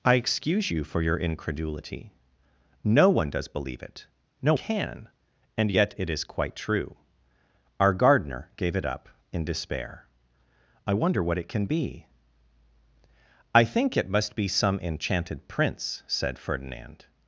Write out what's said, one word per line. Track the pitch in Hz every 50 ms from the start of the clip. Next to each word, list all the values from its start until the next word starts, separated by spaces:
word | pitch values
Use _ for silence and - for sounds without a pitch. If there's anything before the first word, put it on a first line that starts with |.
| _
'I | 127 127
excuse | 127 117 - - - - 147 180 214 196 -
you | 87 80 71
for | - - 85 82
your | 82 82
incredulity; | 73 82 82 80 76 - - 76 76 80 78 76 76 - - 73 - - 104 _ _ _ _ _ _ _ _ _ _ _ _ _ _ -
no | 104 110 139 175 202
one | 175 113 80 73
does | 78 71 69
believe | - - 73 67 67 64 - -
it; | - _ - - _ _ _ _ _ _ _
no | 127 143 156
can; | - - - 220 208 127 69 57 - - - _ _ _ _ _ _ _ _ _
and | - 107 104
yet | 90 104 104 101 -
it | - 95 82
is | 78 76 -
quite | - - - 73 71 -
true. | - - - 107 98 67 - - _ _ _ _ _ _ _ _ _ _ _ _ _ _ _ _ _
Our | 98 98
gardener | 92 92 123 131 143 120 80 69 64 64 73 _ _
gave | - 95 87 82
it | 95 76
up | 67 64 - _ - _ _ _ _
in | - 85 80
despair. | 80 80 - - _ 76 65 58 58 - - - _ _ _ _ _ _ _ _ _ _ _ _ _ _ _ _
I | - 101
wonder | 107 147 185 170 110
what | 85 85 85
it | 87 82 -
can | - 107 101
be.' | 98 151 165 139 76 65 69 - _ _ _ _ _ _ _ _ _ _ _ _ _ _ _ _ _ _ _ _ _ _ _ _ _ _ _ _ _ -
'I | 120 117
think | 117 - 226 277 262 -
it | 127 -
must | - 95 107 104 - -
be | - 101
some | 92 - - - 101 95 98
enchanted | 90 85 80 76 - - 98 90 85 - 80 73 _
prince,' | - - - 151 107 - - - - - - -
said | - - - - 67 65
Ferdinand. | - - - 76 65 67 67 64 58 57 58 73 - - _ _ _ _